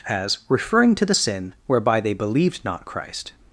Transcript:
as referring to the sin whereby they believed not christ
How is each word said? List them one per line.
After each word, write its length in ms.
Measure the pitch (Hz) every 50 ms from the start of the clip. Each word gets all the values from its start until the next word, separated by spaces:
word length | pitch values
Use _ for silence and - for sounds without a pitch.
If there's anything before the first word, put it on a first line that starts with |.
| -
as 320 | - 110 95 92 101 - - _ _
referring 460 | 135 117 - - 220 233 240 240 214
to 100 | - 214
the 100 | 185 196
sin 400 | - - 117 101 95 92 92 - _ _
whereby 340 | - 135 120 107 120 113 110
they 120 | 107 107 101
believed 500 | 95 107 104 113 143 175 180 - - -
not 220 | 101 87 - -
christ 480 | - - 92 - - - - - - _ _ _ _